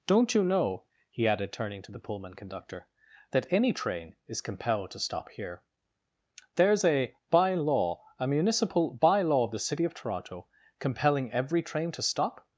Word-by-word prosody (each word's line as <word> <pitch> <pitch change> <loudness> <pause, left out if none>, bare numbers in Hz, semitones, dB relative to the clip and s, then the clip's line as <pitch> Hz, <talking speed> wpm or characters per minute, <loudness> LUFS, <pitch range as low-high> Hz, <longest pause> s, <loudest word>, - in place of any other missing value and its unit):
Don't 230 +6 +5
you 215 -3 +5
know," 180 - +1 0.3
he 115 - 0
added, 100 -2 0
turning 100 -3 -6
to - - -16
the - - -12
Pullman 100 -4 -9
conductor, 95 0 -12 0.4
"that 130 - +1
any 225 +6 +4
train 85 -2 -5
is - - -5
compelled - - -3
to - - -11
stop - - -4
here. 85 - -9 0.9
There's 200 +4 +5
a 140 -8 +3 0.2
by 180 +3 +5
law, 145 - 0 0.2
a 130 - -1
municipal 180 - +2
by 180 - +6
law 145 -8 +3
of 115 - -9
the 110 - -5
City 150 +10 -1
of 170 -1 -1
Toronto, 90 - -8 0.3
compelling 135 -1 +1
every 135 +9 0
train 165 0 -4
to - - -9
stop?" - - -1
145 Hz, 170 wpm, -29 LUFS, 105-180 Hz, 0.9 s, by